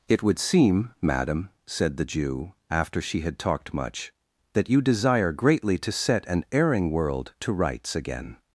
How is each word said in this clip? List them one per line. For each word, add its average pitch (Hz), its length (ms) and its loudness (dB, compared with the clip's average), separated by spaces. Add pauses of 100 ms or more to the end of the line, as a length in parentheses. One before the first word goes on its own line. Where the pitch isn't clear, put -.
'It 113 160 4
would 101 160 4
seem, 117 520 4 (100)
madam,' 76 480 0 (160)
said 78 320 -2
the 80 80 -2
Jew, 71 480 -4 (160)
after 82 320 -2
she - 200 -4
had 80 180 -6
talked - 340 -4
much, 65 380 -8 (420)
'that 101 160 0
you 135 120 4
desire 120 500 2
greatly 104 460 2
to - 140 -6
set - 340 -2
an 87 260 0
erring 127 400 0
world 73 500 -2
to 117 100 -4
rights 82 440 -2
again.' 64 420 -8 (220)